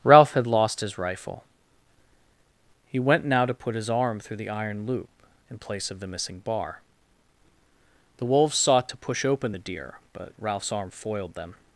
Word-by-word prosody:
Ralph 150 Hz, +1 st, +11 dB
had 130 Hz, -4 st, +2 dB
lost 110 Hz, -1 st, +2 dB
his 100 Hz, -3 st, -6 dB
rifle. 90 Hz, 0 st, -7 dB, 1.4 s
He 130 Hz, -, -3 dB
went 145 Hz, +5 st, +4 dB
now 130 Hz, -3 st, +4 dB
to 125 Hz, -, -2 dB
put 120 Hz, -1 st, -6 dB
his 115 Hz, 0 st, -5 dB
arm 115 Hz, -2 st, 0 dB
through 110 Hz, +1 st, -11 dB
the 110 Hz, -1 st, -8 dB
iron 105 Hz, 0 st, -6 dB
loop 125 Hz, 0 st, -4 dB, 0.4 s
in -, -, -14 dB
place 100 Hz, -2 st, -6 dB
of 95 Hz, -, -13 dB
the 95 Hz, -, -10 dB
missing 90 Hz, 0 st, -6 dB
bar. 110 Hz, -1 st, -5 dB, 1.4 s
The 120 Hz, -, -5 dB
wolves 145 Hz, +4 st, +4 dB
sought 125 Hz, -2 st, +5 dB
to 130 Hz, -, -8 dB
push 130 Hz, 0 st, -4 dB
open 135 Hz, -4 st, 0 dB
the 95 Hz, -, -8 dB
deer, 90 Hz, 0 st, -10 dB, 0.2 s
but -, -, -13 dB
Ralph's 105 Hz, 0 st, -3 dB
arm 100 Hz, -3 st, -5 dB
foiled 100 Hz, -6 st, -7 dB
them. -, -, -12 dB
110 Hz, 180 wpm, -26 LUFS, 100-125 Hz, 1.4 s, Ralph